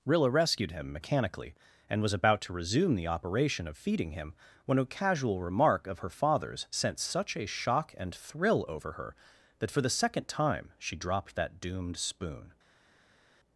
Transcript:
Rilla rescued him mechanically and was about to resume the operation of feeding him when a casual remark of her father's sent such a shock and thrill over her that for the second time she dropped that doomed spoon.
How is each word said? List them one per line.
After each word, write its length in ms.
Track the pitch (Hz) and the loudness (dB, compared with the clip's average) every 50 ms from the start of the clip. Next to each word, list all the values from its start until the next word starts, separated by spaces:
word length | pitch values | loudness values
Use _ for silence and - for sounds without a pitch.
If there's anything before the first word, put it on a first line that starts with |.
| _ | _
Rilla 240 | 127 156 175 143 123 | 2 4 4 4 4
rescued 420 | 123 156 165 151 - - 104 80 | 6 4 4 4 2 0 -2 -2
him 200 | 87 80 71 67 | -2 -8 -8 -8
mechanically 600 | 71 76 - - 151 139 113 - - - 58 - - _ - - - _ _ _ | -8 -10 -4 0 0 2 2 0 -4 -8 -10 -12 -14 _ -20 -20 -20 _ _ _
and 120 | 110 107 | 0 2
was 120 | 107 107 101 | 2 2 2
about 280 | 87 - 110 107 104 | 6 6 6 6 6
to 120 | - - 92 | 0 -6 -6
resume 420 | 87 85 87 107 143 196 185 127 | -4 -2 2 2 4 4 4 2
the 120 | 92 82 | 2 2
operation 600 | 82 82 82 - 87 92 120 151 143 - - 87 | 0 -2 -2 -2 0 2 2 2 2 0 -2 -6
of 100 | 80 76 | -8 -8
feeding 340 | - - 202 214 175 90 80 | -6 -4 -2 -2 -2 -2 -4
him 220 | 76 80 76 78 - _ - - - _ _ | -4 -8 -8 -10 -12 _ -20 -20 -20 _ _
when 140 | - 131 131 | 2 2 2
a 60 | 131 | 2
casual 560 | 123 - - 196 196 185 147 131 117 98 90 | 0 -4 -2 0 0 0 2 0 0 0 0
remark 460 | 90 87 90 104 151 147 104 90 - | -2 -2 2 4 6 6 4 2 -2
of 120 | 95 95 - | -8 -8 -6
her 100 | - 92 | -8 -10
father's 580 | - - - 151 151 113 71 57 - 143 - _ | -4 0 2 2 2 2 0 -4 -8 -10 -10 _
sent 280 | - - - 110 78 - | -4 -2 -2 -2 -2 -2
such 360 | - - - 170 208 - - | -6 -2 -2 -4 -4 -2 -4
a 100 | 127 110 | -6 -6
shock 480 | 95 - - - 123 120 147 156 - - | -6 -6 -2 0 2 2 2 0 -4 -8
and 180 | - 95 90 85 | -8 -8 -8 -8
thrill 500 | - - - - 147 175 226 202 120 - | -10 -16 -14 -4 0 2 4 4 4 2
over 260 | - 80 76 - 80 - | -2 -6 -6 -6 -8 -8
her 220 | - - 55 - - - - - - _ _ _ _ | -8 -10 -10 -12 -16 -20 -20 -20 -20 _ _ _ _
that 120 | 117 104 | -4 0
for 100 | - 147 | 0 2
the 80 | 127 127 | 2 2
second 380 | - - - 233 - 151 - | 2 2 0 0 0 -2 -6
time 440 | - - - 151 147 101 65 - - - _ | -4 -2 0 2 2 2 0 -4 -12 -18 _
she 160 | - - - | -8 -8 -8
dropped 400 | 76 85 90 92 98 - - - | -4 -2 0 0 -2 -2 -4 -4
that 240 | - 82 - 85 87 | -4 -4 -4 -4 -8
doomed 380 | - 87 90 92 90 87 85 | -8 -6 -4 -4 -4 -6 -6
spoon. 560 | 82 - - - _ 92 82 69 57 - 87 - _ _ _ _ _ _ _ _ _ _ _ _ _ _ _ _ _ _ _ _ | -4 -6 -8 -6 _ -8 -8 -6 -10 -14 -20 -20 _ _ _ _ _ _ _ _ _ _ _ _ _ _ _ _ _ _ _ _